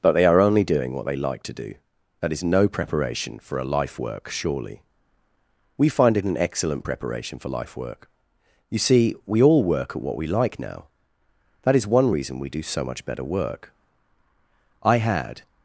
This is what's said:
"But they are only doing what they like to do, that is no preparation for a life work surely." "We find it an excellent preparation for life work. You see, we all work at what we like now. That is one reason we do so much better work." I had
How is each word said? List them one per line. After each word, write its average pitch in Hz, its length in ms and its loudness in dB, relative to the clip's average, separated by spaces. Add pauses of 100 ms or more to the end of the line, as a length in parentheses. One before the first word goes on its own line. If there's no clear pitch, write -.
"But 85 120 6
they 87 120 6
are 87 160 6
only 104 220 4
doing 67 300 -2
what 64 120 -8
they 69 100 -4
like 67 280 -6
to 73 100 -12
do, 53 220 -12 (460)
that 80 120 -4
is 78 100 -8
no 92 240 4
preparation 69 720 -4
for - 200 -8
a 64 60 -6
life 71 340 -2
work 55 300 -8
surely." 64 520 -6 (960)
"We 147 120 4
find 117 280 4
it 98 80 -2
an 92 120 -2
excellent 78 480 -2
preparation 60 560 -8
for - 100 -10
life 62 280 -8
work. 62 360 -12 (580)
You 110 100 -4
see, 117 360 4 (100)
we 107 160 2
all 147 220 8
work 73 320 -2
at 57 60 -6
what 62 160 -6
we 78 100 -4
like 107 320 -2
now. 50 280 -12 (760)
That 135 120 4
is 110 120 2
one 123 240 4
reason 65 300 -4
we 69 100 -8
do 78 120 -6
so 76 220 -6
much 64 220 -10
better 64 180 -8
work." 78 500 -6 (1080)
I 113 140 4
had 104 460 -4 (220)